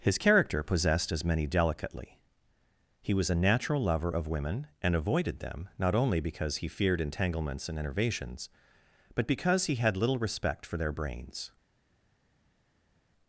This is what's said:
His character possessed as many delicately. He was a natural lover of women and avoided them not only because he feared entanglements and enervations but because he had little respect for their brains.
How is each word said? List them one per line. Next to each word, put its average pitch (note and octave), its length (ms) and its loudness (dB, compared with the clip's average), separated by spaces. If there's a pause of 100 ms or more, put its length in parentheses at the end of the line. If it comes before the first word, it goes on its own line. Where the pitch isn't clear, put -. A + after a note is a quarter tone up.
His - 160 2
character G#3 460 4
possessed E2+ 480 2
as D#2+ 120 -2
many D#2+ 220 2
delicately. E2 720 -2 (840)
He G#2 100 0
was F#2+ 160 2
a F2 160 4
natural B2 360 2
lover E2 280 2
of E2 220 -2
women D#2+ 380 -2 (140)
and F2 140 2
avoided F2+ 460 0
them - 360 -10
not F#2 160 2
only G#2+ 280 2
because D#2 360 -4
he D#2+ 120 -6
feared F#2 320 0
entanglements D#2 680 -4
and D#2 100 -6
enervations D2+ 720 -4 (640)
but A#2 140 -2
because F3+ 380 2
he C#3+ 100 0
had A2+ 220 2
little B2 200 2
respect G2+ 480 -4
for - 120 -6
their D#2 160 -2
brains. C#2 580 -8 (1800)